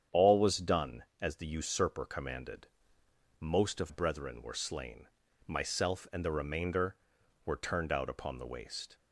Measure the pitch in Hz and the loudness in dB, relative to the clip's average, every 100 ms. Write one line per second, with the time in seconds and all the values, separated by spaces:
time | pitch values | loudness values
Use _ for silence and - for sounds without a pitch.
0 | _ 85 98 104 104 - 87 87 71 60 | _ 6 8 8 6 2 2 0 0 -8
1 | - _ 85 78 80 80 - - 87 - | -18 _ -6 -4 -6 -4 -4 0 0 0
2 | - - 65 64 62 - - _ _ _ | -8 -6 -6 -8 -10 -14 -16 _ _ _
3 | _ _ _ _ 78 87 104 - 92 76 | _ _ _ _ 0 2 2 0 -6 0
4 | 85 71 67 58 58 - - 78 62 57 | -2 0 -8 -10 -10 -8 -6 -6 -8 -14
5 | 58 _ _ _ - 73 - - 90 92 | -20 _ _ _ -4 -2 -2 2 2 0
6 | - 92 85 76 71 80 87 90 92 - | -4 -2 0 0 -2 -2 0 2 0 -2
7 | _ _ _ _ - 73 - 90 80 71 | _ _ _ _ -4 -4 -2 -2 0 -2
8 | 65 67 73 64 62 62 53 - - - | -2 -6 -8 -8 -8 -10 -10 -12 -12 -18
9 | _ | _